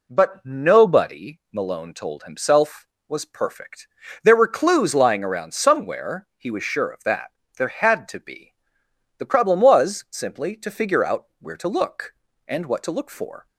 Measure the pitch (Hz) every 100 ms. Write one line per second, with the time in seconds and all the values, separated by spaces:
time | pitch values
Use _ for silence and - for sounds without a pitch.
0 | _ 123 185 - 131 135 151 214 220 143
1 | 82 73 104 160 _ 107 95 85 85 80
2 | 85 73 87 76 - 147 151 - _ _
3 | _ 147 - - - - - - - _
4 | - - - 226 220 - 320 349 180 143
5 | 123 104 98 90 82 - 277 311 95 64
6 | 76 180 _ _ 123 104 - 147 104 -
7 | 107 101 - _ _ _ 127 - 220 214
8 | - 98 - 65 _ _ _ _ _ _
9 | _ _ 131 262 202 180 254 180 123 104
10 | - - 117 - 160 220 208 - 220 156
11 | 82 107 _ _ - - 175 294 - -
12 | - _ _ _ - 151 160 113 - 165
13 | - - 101 - _